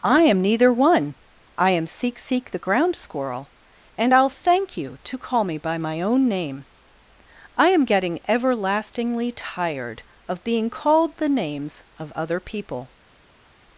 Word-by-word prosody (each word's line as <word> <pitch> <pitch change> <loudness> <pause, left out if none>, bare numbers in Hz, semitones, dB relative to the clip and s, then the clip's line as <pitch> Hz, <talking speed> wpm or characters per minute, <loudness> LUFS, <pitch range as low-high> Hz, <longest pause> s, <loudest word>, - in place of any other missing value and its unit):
"I 310 - +6
am 205 - +5
neither 230 +6 +5
one. 250 - +4 0.5
I 180 +1 +5
am 170 -3 +1
Seek 245 +8 -5
Seek 255 -1 -4
the 180 - -5
Ground 305 - +1
Squirrel, 135 - -8 0.5
and 245 +3 +4
I'll 260 +1 +7
thank 355 +7 0
you 135 0 -8
to 260 - -6
call 245 -2 -1
me 170 -6 -4
by 160 +2 -4
my 160 0 -4
own 250 +7 +3
name. 145 - -5 0.9
I 335 - +6
am 360 -6 +5
getting 185 - +1
everlastingly 235 +1 -1
tired 145 - -6 0.3
of 180 0 -6
being 230 -1 -1
called 315 +3 +2
the 310 -1 -1
names 150 - -3
of 155 -1 -12
other 165 +2 -3
people." 180 - -10
210 Hz, 155 wpm, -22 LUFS, 160-255 Hz, 0.9 s, I'll